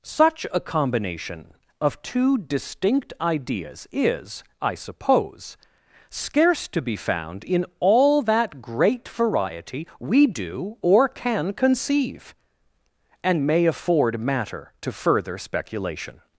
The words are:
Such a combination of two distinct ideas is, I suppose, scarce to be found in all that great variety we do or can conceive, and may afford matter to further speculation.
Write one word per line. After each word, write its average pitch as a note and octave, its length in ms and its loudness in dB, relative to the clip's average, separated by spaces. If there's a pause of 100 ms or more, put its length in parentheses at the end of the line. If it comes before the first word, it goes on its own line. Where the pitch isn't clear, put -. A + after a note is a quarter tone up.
Such - 480 2
a F3 80 0
combination G#2 920 -2 (260)
of - 240 -2
two C4 360 0
distinct F#3+ 800 -2
ideas B2+ 720 -4
is, G2+ 500 -2 (200)
I G#2+ 120 0
suppose, - 840 -2 (500)
scarce - 600 0
to - 120 -2
be A#2 160 -4
found F2 480 -4
in F3 220 0 (140)
all C4 420 4
that A3 400 -2
great D#3+ 480 0
variety B2+ 760 -2 (140)
we A#3+ 260 4
do B2 540 -6
or A3 300 6
can G3+ 420 -2
conceive, C4 800 0 (880)
and E3+ 240 2
may E3+ 200 4
afford C#3 520 2
matter A2+ 600 -4
to - 100 -4
further G2+ 460 0
speculation. F2 840 -6 (160)